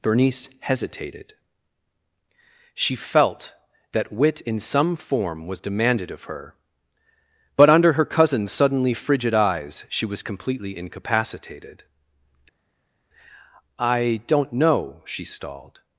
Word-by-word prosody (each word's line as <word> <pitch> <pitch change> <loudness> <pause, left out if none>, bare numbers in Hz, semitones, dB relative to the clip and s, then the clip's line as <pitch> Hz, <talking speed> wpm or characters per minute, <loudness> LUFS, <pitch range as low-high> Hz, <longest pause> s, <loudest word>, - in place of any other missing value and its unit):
Bernice 130 +3 +1
hesitated. 405 - -5 1.4
She - - +1
felt - - 0 0.4
that - - -3
wit 155 0 +1
in 115 -2 -5
some 145 +10 +3
form 95 - -4
was 95 0 -7
demanded 110 0 -1
of - - -13
her, - - -12 1.0
but 145 +1 +9
under 165 +2 +7
her 155 +1 +2
cousin's 130 -11 +2
suddenly 135 -3 +3
frigid 120 -2 -1
eyes 85 -9 0
she - - -2
was 100 -2 -1
completely 100 -1 -7
incapacitated. 110 +5 -5 2.0
"I 120 -2 0
don't 145 -4 +1
know," 140 - 0
she - - -7
stalled. 70 0 -8
120 Hz, 110 wpm, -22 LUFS, 100-145 Hz, 2.0 s, but